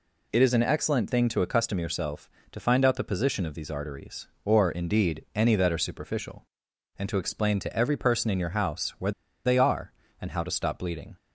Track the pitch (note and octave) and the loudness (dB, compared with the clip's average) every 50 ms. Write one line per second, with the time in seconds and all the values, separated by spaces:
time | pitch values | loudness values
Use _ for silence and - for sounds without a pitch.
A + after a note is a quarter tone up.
0 | _ _ _ _ _ _ - A#2+ C3 B2 B2 A2+ A2+ - D3 - - - D3 B2+ | _ _ _ _ _ _ 4 4 4 6 6 2 2 2 0 0 0 0 0 0
1 | G2+ - - A#2+ A#2+ A#2 - G#2 F#2 F2+ - A#2 A2+ - G2+ F2+ E2 D#2+ - - | 0 0 2 2 2 2 2 0 0 2 2 0 0 0 -2 -2 -2 -2 -4 -4
2 | D#2+ D2 D2 - - _ _ _ _ - - G2+ - B2 B2 C3 C3 C3 B2+ - | -4 -4 -4 -8 -12 _ _ _ _ -16 -14 -4 0 2 2 4 4 4 2 2
3 | G#2 - G2+ F2+ A2+ C#3 - - F2 D#2 C#2+ E2 D#2 - D2+ C#2+ D2 D2 C#2 C#2 | -2 -2 -2 0 0 0 0 -2 -4 -4 -4 -8 -8 -6 -6 -6 -4 -6 -8 -10
4 | - - - - - _ _ _ _ G2+ A2 A2 G2 F2 - F2 F2 E2+ G#2 A2 | -12 -14 -16 -16 -18 _ _ _ _ 2 4 4 4 2 0 -2 -2 2 2 4
5 | G2+ E2+ D#2 - - _ _ G#2 A2+ A#2+ A2 F#2+ F#2 F2 E2 D#2+ - - E2 - | 4 2 0 -4 -10 _ _ 0 2 4 4 4 4 2 2 0 -4 -6 -6 -10
6 | - - A2+ A2 - - - - _ _ _ _ _ _ _ _ _ _ _ - | -8 -6 -6 -6 -6 -8 -14 -16 _ _ _ _ _ _ _ _ _ _ _ -6
7 | G2 F#2+ - G2 F2 - - - G#2+ G#2+ G#2 G2 - - - G2 A#2+ C3 D3+ - | -4 -2 -2 -2 -2 -2 -2 0 0 2 2 0 -2 -2 0 0 0 0 0 0
8 | - B2 A#2+ - - A#2 G2 F#2 F2 E2+ F2+ G#2+ G2+ D#2+ D#2 - - - - _ | 0 0 0 0 0 0 0 0 -2 -2 0 0 0 0 -2 -4 -8 -10 -8 _
9 | F#2 C#3+ G3+ _ _ _ _ _ _ B2+ B2 B2+ C3 C#3+ G#2+ - - - _ _ | -2 -2 -2 _ _ _ _ _ _ 0 2 4 4 2 2 -2 -6 -12 _ _
10 | _ _ _ _ - E2+ D#2 E2+ E2 D#2+ - - - D#2 D2 - F2+ F2 E2+ D2+ | _ _ _ _ -8 -4 -4 -4 -4 -4 -4 -2 -2 -2 -2 -2 -4 -4 -4 -6
11 | - - F#2+ _ _ _ | -8 -14 -18 _ _ _